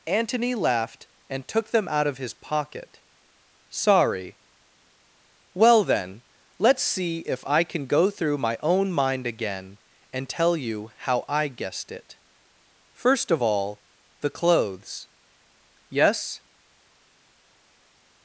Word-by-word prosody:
Antony 240 +3 0
laughed 120 - -1 0.2
and 135 -1 -6
took 225 -1 -1
them 220 -5 +2
out 150 -2 +1
of 140 -3 -3
his 130 -3 -6
pocket. 150 0 -6 0.7
"Sorry... 95 -1 +2 1.2
Well 225 +3 +7
then, 95 - -2 0.3
let's 255 +7 +5
see 170 -3 +1
if 130 -5 -5
I 150 +4 +3
can 165 -4 -5
go 155 +8 +4
through 155 -7 -2
my 115 -3 -1
own 185 +4 +2
mind 135 -4 0
again, 100 -4 -6 0.3
and 130 0 -5
tell 170 0 +2
you 110 -7 -6
how 125 -1 -1
I 150 +1 0
guessed 115 -8 -7
it. - - -14 0.7
First 260 +1 +2
of 165 -7 +2
all, 105 -3 -1 0.4
the 145 - -1
clothes." 105 - 0 0.8
"Yes?" - - +2
145 Hz, 120 wpm, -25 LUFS, 115-180 Hz, 1.2 s, Well